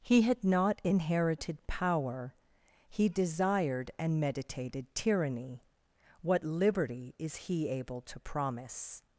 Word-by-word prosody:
He 245 -2 +7
had 245 -1 +2
not 190 +2 +4
inherited 170 -3 +1
power; 130 -8 -1 0.5
he 210 - +3
desired 180 -7 +1
and 160 -1 +1
meditated 135 -2 -4
tyranny: 130 - 0 0.6
what 180 0 +2
liberty 155 - 0
is 160 -1 -6
he 165 -5 -1
able 130 -1 -5
to 125 - -13
promise? 130 -3 -5
160 Hz, 110 wpm, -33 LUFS, 130-185 Hz, 0.6 s, He